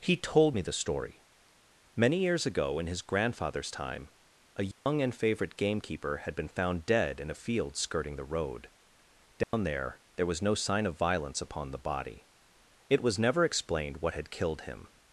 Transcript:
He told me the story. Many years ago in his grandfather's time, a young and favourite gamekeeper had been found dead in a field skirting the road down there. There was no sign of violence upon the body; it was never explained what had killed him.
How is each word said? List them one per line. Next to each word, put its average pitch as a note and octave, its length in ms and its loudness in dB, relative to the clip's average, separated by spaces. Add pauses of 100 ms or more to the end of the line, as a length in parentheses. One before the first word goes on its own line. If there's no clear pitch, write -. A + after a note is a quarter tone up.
He F3+ 160 4
told D3+ 400 6
me G2+ 60 2
the E2 100 -2
story. - 540 -4 (720)
Many C3+ 220 4
years F3 260 2
ago D2+ 340 0
in E2+ 80 -2
his F2 140 -4
grandfather's G2 680 0
time, C2+ 400 -8 (460)
a G#2 80 -2
young C#3 380 0
and B2 120 2
favourite G#2+ 440 0
gamekeeper E2 640 -2
had D#2+ 180 -6
been D#2 100 -4
found F2+ 380 -2
dead E2 340 2
in D2 100 -6
a D#2+ 60 -6
field F#2+ 400 -2
skirting D2 400 -4
the C2+ 80 -8
road C#2 460 -4 (680)
down G#2+ 280 0
there. C#2 340 -2 (160)
There F2+ 100 2
was E2+ 160 0
no G#2 140 4
sign G#2 300 0
of E2+ 120 -2
violence E2+ 440 0
upon D2 300 -8
the C2+ 60 -8
body; C2 500 -6 (600)
it C#3 120 6
was A2 180 2
never C3 240 4
explained D2+ 540 0
what D#2+ 160 0
had D2+ 180 -8
killed D#2+ 300 -2
him. G#1+ 260 -12 (260)